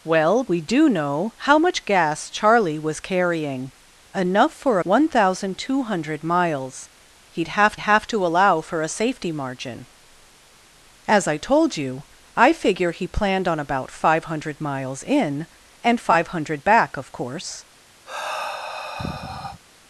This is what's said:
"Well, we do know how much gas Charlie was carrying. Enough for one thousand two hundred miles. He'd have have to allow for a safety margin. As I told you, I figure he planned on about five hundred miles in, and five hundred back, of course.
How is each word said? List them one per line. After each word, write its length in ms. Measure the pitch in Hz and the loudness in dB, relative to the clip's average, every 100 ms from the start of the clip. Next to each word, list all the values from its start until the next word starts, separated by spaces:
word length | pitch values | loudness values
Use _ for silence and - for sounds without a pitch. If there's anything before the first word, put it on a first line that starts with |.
"Well, 420 | 156 160 156 226 | 2 4 4 2
we 160 | 247 175 | 2 -2
do 280 | 151 254 311 | 2 4 4
know 440 | 185 143 143 214 - | 4 0 -2 -4 -4
how 220 | - 302 | 2 4
much 260 | 359 359 | 4 0
gas 460 | - 190 156 151 - | 0 2 2 -2 -8
Charlie 480 | - 214 240 185 151 | 0 4 4 4 -2
was 200 | 156 151 | -4 -6
carrying. 720 | - 185 180 170 147 131 131 - _ _ _ | -4 0 0 0 -4 -6 -10 -14 _ _ _
Enough 360 | 196 180 196 294 | -2 0 4 2
for 280 | - 277 196 | 2 0 0
one 260 | 170 220 320 | 4 4 4
thousand 480 | 247 190 185 196 185 | 4 2 0 -6 -6
two 260 | - 269 | -2 -2
hundred 400 | 226 185 151 156 | -2 -4 -4 -6
miles. 680 | 160 175 175 143 131 - - _ _ _ _ | -2 0 0 -2 -6 -12 -20 _ _ _ _
He'd 200 | - 165 | -8 -4
have 280 | - 208 - | 2 2 2
have 280 | - 208 - | 2 2 2
to 160 | 220 | -2
allow 360 | 180 165 202 165 | 0 4 4 4
for 220 | - 170 | 0 -4
a 120 | 156 | -4
safety 380 | - 220 254 180 | -2 -2 -2 -6
margin. 540 | 156 131 127 131 107 123 _ - - - _ _ _ _ _ - _ - | -4 -6 -8 -12 -12 -16 _ -20 -20 -20 _ _ _ _ _ -20 _ 0
As 200 | 214 175 | 2 2
I 120 | 151 | -6
told 400 | - 285 320 - | 2 2 2 -2
you, 260 | 135 131 - - _ - | -6 -8 -14 -20 _ 4
I 160 | 247 | 4
figure 380 | 330 262 180 175 | 4 0 2 -2
he 160 | - 185 | -2 -6
planned 420 | - 202 190 180 | -2 0 0 0
on 100 | 156 | -2
about 320 | 143 135 123 | -2 -4 -6
five 340 | - 170 160 | 0 2 2
hundred 360 | 160 160 156 143 | 0 -8 -8 -8
miles 420 | 151 135 131 135 | -6 -6 -6 -10
in, 440 | - 277 170 143 165 _ _ - | -2 0 0 -4 -8 _ _ -4
and 160 | 233 233 | 0 0
five 280 | - 170 170 | 2 2 2
hundred 360 | 175 147 151 | -6 -6 -2
back, 360 | 196 220 156 - | 4 4 2 -4
of 120 | - | -12
course. 540 | - 127 151 - - - _ _ _ - - - - - - - - - - - - - - - - _ _ | -10 -10 -8 -12 -14 -18 _ _ _ -16 -10 -8 -6 -8 -10 -12 -12 -12 -10 -10 -10 -12 -12 -14 -16 _ _